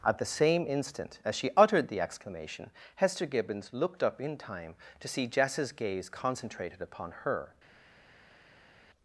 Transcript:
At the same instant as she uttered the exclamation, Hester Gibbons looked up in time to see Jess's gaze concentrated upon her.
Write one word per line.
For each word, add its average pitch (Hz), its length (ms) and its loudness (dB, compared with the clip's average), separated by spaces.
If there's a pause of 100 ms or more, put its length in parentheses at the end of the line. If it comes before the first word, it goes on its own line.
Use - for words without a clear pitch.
At 110 140 4
the 123 80 -2
same 160 400 4
instant - 600 -4
as 107 100 0
she - 220 -2
uttered 202 320 8
the 104 100 -4
exclamation, 85 720 -6 (260)
Hester 185 280 2
Gibbons 110 480 -2
looked 147 280 -2
up 113 200 0
in 147 160 -6
time 87 400 -10 (240)
to - 80 -10
see 127 180 -2
Jess's 135 460 0
gaze 95 360 -4
concentrated 110 720 -6
upon 85 300 -10
her. 85 460 -6 (1500)